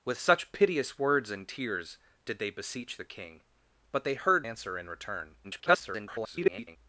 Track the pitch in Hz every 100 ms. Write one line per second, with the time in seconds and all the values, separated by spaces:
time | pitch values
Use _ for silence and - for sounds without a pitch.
0 | - 120 - 170 - - 196 156 123 -
1 | 139 143 110 101 95 - 123 92 82 -
2 | _ _ - 107 104 101 - 127 120 -
3 | - - 87 80 _ _ _ _ _ 139
4 | 139 135 - 185 113 113 98 90 87 85
5 | - 95 78 - 98 - - 185 - 104
6 | 104 117 110 - 175 92 233 -